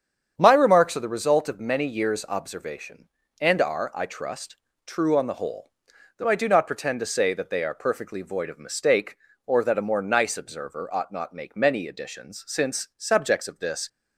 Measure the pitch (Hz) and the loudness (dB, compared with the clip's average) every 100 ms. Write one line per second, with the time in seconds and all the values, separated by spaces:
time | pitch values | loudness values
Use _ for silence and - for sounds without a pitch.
0 | _ _ _ - 196 269 262 180 170 139 | _ _ _ 4 6 8 8 6 6 0
1 | 117 113 147 151 151 101 113 131 147 110 | -6 -2 2 2 2 -6 -4 -2 -2 -2
2 | 110 107 - 98 - 90 80 73 - - | -2 -2 -4 -6 -6 -12 -10 -10 -14 -20
3 | _ _ _ _ 156 180 90 78 120 - | _ _ _ _ 0 2 0 -2 -4 -4
4 | 92 - 71 120 - - _ _ - - | -8 -6 -10 -8 -14 -20 _ _ -10 -2
5 | 160 147 127 - 85 52 - _ _ _ | 2 2 0 -4 -6 -6 -16 _ _ _
6 | _ _ 226 214 220 185 - 143 143 123 | _ _ -2 0 4 4 2 -4 -4 -4
7 | 110 - 95 92 87 92 78 - 131 113 | -2 2 2 2 -4 -2 -2 -2 -2 -2
8 | 107 98 90 95 82 73 71 - 151 110 | -6 -10 -6 -6 -6 -10 -12 -2 4 4
9 | 104 - _ _ - 123 113 104 104 107 | 2 -20 _ _ 0 0 2 0 0 -2
10 | 98 120 113 - - 80 71 78 90 95 | 2 2 2 -4 -10 -12 -10 -10 -6 -6
11 | - 92 82 87 73 101 139 123 78 69 | -6 -8 -8 -10 -12 0 0 0 -8 -10
12 | 69 - 65 101 - - 135 - - _ | -14 -14 -18 -20 -8 -4 -2 -4 -10 _
13 | - 220 143 104 - 82 87 78 - _ | 0 0 2 -2 -2 -8 -6 -6 -10 _
14 | _ | _